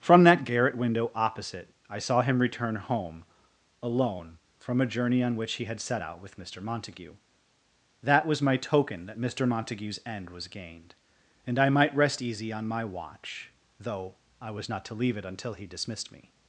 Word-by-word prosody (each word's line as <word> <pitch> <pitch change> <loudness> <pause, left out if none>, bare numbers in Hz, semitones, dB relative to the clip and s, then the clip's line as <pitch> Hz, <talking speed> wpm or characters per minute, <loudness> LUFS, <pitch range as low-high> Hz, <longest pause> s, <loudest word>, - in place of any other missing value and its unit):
From 175 +1 +10
that 170 -5 +9
garret 120 +2 +3
window 115 -1 0
opposite 110 0 -3 0.2
I - - -8
saw 125 -1 +3
him 130 0 +2
return 120 -2 0
home, 95 -8 -5 0.6
alone, 115 -10 -2 0.2
from 125 +1 -1
a 130 - +3
journey 120 +2 +1
on 120 -1 0
which 110 0 -3
he 120 - -4
had 115 -1 -7
set 115 +1 -3
out 85 0 -10
with 95 0 -18
Mister 90 -1 -12
Montague. 115 +2 -9 0.9
That 145 +2 +5
was 150 -2 0
my 135 -2 +4
token 130 - +1
that 110 +1 -13
Mister 125 +2 -1
Montague's 115 -3 -3
end 105 -6 -9
was 90 0 -10
gained; 85 -2 -16 0.5
and 125 +1 -2
I 135 - +7
might 145 +1 +5
rest 145 -1 +3
easy 110 -2 -5
on 110 0 -6
my 115 +1 -3
watch, 95 -5 -11 0.3
though 95 0 -8 0.3
I 110 -2 -9
was 105 0 -8
not - - -6
to - - -10
leave 120 0 -1
it 105 - -9
until 95 +6 -8
he 100 -1 -12
dismissed 90 -2 -7
me. - - -24
115 Hz, 190 wpm, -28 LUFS, 100-125 Hz, 0.9 s, From